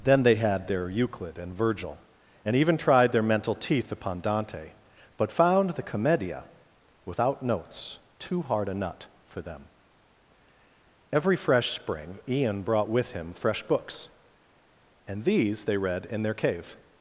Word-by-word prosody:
Then 135 0 +6
they 120 -2 +8
had 100 -4 0
their 90 -2 -2
Euclid 95 -5 -3
and 90 +1 -10
Virgil 110 +1 -2 0.4
and 105 +2 0
even 160 +5 +5
tried 130 -6 +6
their 115 -2 +3
mental 110 -1 +2
teeth - - -1
upon 90 -2 -6
Dante, 105 -6 -3 0.4
but 110 - -1
found 180 +2 +5
the - - -7
Commedia 115 - -1 0.6
without - - -1
notes - - -4 0.2
too 180 -1 -4
hard 105 -10 -1
a 95 - -4
nut 95 -3 -6 0.2
for - - -10
them. - - -14 1.5
Every 185 +6 +4
fresh 125 -6 +3
spring, 85 +2 -7
Ian 125 -7 0
brought 110 0 +1
with 120 +2 0
him 85 0 -9
fresh - - -1
books, - - -2 1.0
and 100 +2 -8
these 105 - +2
they 100 - +1
read 95 -2 -2
in 110 -1 -5
their 110 0 -1
cave. 85 -6 -3
110 Hz, 150 wpm, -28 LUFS, 95-125 Hz, 1.5 s, they